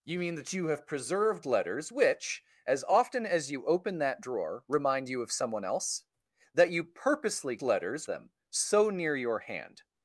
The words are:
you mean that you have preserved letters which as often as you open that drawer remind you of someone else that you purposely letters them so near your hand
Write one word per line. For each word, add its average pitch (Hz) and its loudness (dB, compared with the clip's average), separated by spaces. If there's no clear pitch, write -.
you 170 -6
mean 175 -4
that 147 -8
you 180 -2
have 147 -2
preserved 165 -2
letters 113 0
which - 2
as 135 0
often 233 2
as 165 0
you 135 -6
open 180 0
that 135 0
drawer 107 -4
remind 135 2
you 127 -4
of 110 -6
someone 110 -2
else - -4
that 170 6
you 170 -2
purposely 208 -2
letters 110 0
them 64 -8
so 214 4
near 165 -2
your 117 -2
hand - -12